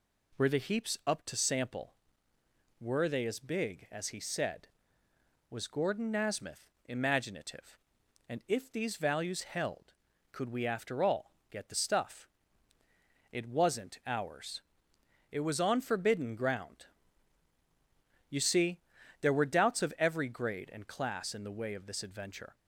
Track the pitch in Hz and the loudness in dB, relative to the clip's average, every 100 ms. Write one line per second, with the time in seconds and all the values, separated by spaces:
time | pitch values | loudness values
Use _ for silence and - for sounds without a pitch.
0 | _ _ _ - 135 139 - 214 - - | _ _ _ 2 2 2 2 -2 0 -2
1 | - 139 - 123 - 131 127 87 - _ | 0 0 -2 -2 0 2 0 -4 -10 _
2 | _ _ _ _ _ _ _ _ 117 135 | _ _ _ _ _ _ _ _ -2 2
3 | 165 139 113 107 131 175 127 85 - 107 | 2 2 0 -2 -4 0 0 -4 -12 -8
4 | - 110 - - 123 73 - _ _ _ | -6 -6 -6 0 0 -2 -16 _ _ _
5 | _ _ _ _ _ 123 - 143 170 208 | _ _ _ _ _ -8 -6 -2 0 0
6 | 226 214 214 208 90 - - _ - 123 | -2 0 0 -2 -8 -12 -20 _ -8 0
7 | 135 139 117 87 - - - - _ _ | 4 2 2 -10 -12 -14 -18 -20 _ _
8 | _ _ - 120 - 240 262 226 226 - | _ _ -10 -10 0 -2 0 -4 -4 0
9 | 147 151 175 185 - 175 139 - _ _ | 0 2 0 -4 -4 -2 -2 -4 _ _
10 | _ _ _ - 127 120 117 113 - 127 | _ _ _ -6 -4 0 0 0 -4 2
11 | 190 104 - _ _ 104 - - - 196 | 2 2 -4 _ _ -12 -6 -2 2 2
12 | - - - _ _ _ _ _ _ _ | 2 -10 -20 _ _ _ _ _ _ _
13 | _ _ _ 123 117 131 175 117 92 - | _ _ _ -8 -4 4 4 2 -8 -10
14 | 127 117 90 73 - - _ _ _ _ | -2 -2 -2 -8 -12 -12 _ _ _ _
15 | _ _ _ 143 156 147 180 247 - 208 | _ _ _ -2 0 2 4 2 2 2
16 | 190 185 120 110 127 123 85 62 - _ | 4 2 0 0 0 0 -6 -16 -20 _
17 | _ _ _ _ _ _ _ _ _ _ | _ _ _ _ _ _ _ _ _ _
18 | _ _ _ 143 - 175 170 175 _ - | _ _ _ 0 4 4 2 -2 _ -20
19 | - - 147 139 143 170 214 - 160 - | -20 0 4 4 6 6 6 4 -2 4
20 | 165 160 135 117 120 95 - 107 104 - | 2 2 -4 0 -2 -2 -8 -12 -12 -4
21 | 127 95 - 107 101 104 113 101 98 98 | -2 -2 -6 -6 -6 -4 -4 -4 -6 -8
22 | 101 101 98 - - - | -8 -8 -10 -10 -14 -16